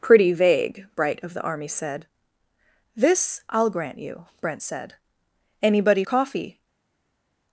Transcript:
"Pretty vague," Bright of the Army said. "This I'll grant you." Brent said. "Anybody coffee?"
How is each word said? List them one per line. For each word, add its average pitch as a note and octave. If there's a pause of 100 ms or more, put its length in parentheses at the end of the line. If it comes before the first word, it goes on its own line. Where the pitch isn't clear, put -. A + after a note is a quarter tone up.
"Pretty G3+
vague," F3
Bright D3+
of E3+
the F3
Army D3+
said. D3+ (880)
"This E4+
I'll A3+
grant E3+
you." D#3+ (160)
Brent D#3
said. - (680)
"Anybody G#3
coffee?" A#3+ (920)